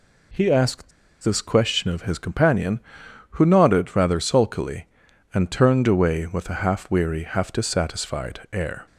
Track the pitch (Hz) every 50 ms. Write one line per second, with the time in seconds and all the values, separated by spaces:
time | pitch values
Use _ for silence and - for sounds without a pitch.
0 | _ _ _ _ _ _ - - 196 196 151 131 127 123 - - - _ _ _
1 | _ _ _ _ - 113 98 - - - - 110 113 - - - - 95 85 82
2 | - 92 82 - - 90 87 - 151 165 135 98 85 90 107 120 _ - - -
3 | - - - - - _ - - 160 165 185 196 175 120 98 90 87 - - 104
4 | 92 87 87 82 - - - 131 113 - - - 69 67 69 67 - _ _ _
5 | _ _ _ _ _ _ - 98 90 - - - 131 127 131 131 123 117 98 90
6 | 90 82 80 82 82 85 87 87 - - 90 - 95 92 95 - - - 98 90
7 | 85 82 80 80 80 - - 95 92 - - - 110 - - 92 82 78 - -
8 | - - - 71 64 - - - - _ - 101 82 71 62 - - _ _